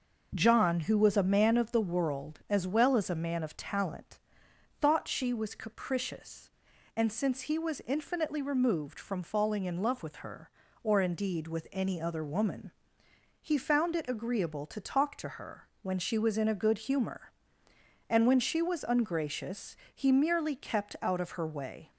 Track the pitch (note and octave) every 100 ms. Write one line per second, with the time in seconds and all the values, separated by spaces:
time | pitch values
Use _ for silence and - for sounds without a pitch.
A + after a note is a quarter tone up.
0 | _ _ _ - G3+ A#3 F3+ E3+ D#3 G#3+
1 | G#3 G3+ F#3 G3+ G#3+ A#3 A#3 A#3 F#3+ F3
2 | E3 C#3 C#3+ D#3 - G3+ F3+ G#3 B3+ B3+
3 | G3 D#3+ E3 E3+ D#3+ - - G3+ F3+ -
4 | - - _ _ _ _ _ _ D4 D#4
5 | - - B3 A#3 G#3+ - G#3+ - - B3+
6 | - - - - - _ _ _ _ -
7 | A3+ - C4+ B3+ - D#4+ D#4+ D4+ - D4+
8 | - E4+ E4 D4 C4+ C4 B3+ E3+ D3+ -
9 | - F#3 E3+ G#3+ G#3+ G#3 F#3 E3+ G#3+ C4
10 | D#3 - G#2+ G2+ - _ _ _ G#3+ G#3
11 | F3+ E3+ G3 E3+ D#3 E3 - F#3+ F#3+ F3+
12 | E3 D#3+ D3+ D#3+ G#3+ A#2 - _ _ _
13 | _ _ _ _ - D4 - D4+ F4 E4
14 | - A3+ A3+ A#3+ E3 D3+ D3 - - -
15 | G3 - C#3 - F2+ - - _ F#3 F#3
16 | - A3 A3+ G#3 A3 G3+ G#3+ A3 - C#4
17 | G3+ - - _ _ _ _ _ _ _
18 | _ A3+ A#3 C4 - D#4+ E4+ F4+ - A#3+
19 | A3 E3 D3+ - C#3 G#3 - - - _
20 | C4+ C4 D#4+ E4+ D#4 C#4 - G#3+ G#3 -
21 | F3+ F3+ F3 - D#3+ D3+ C3 C2+ -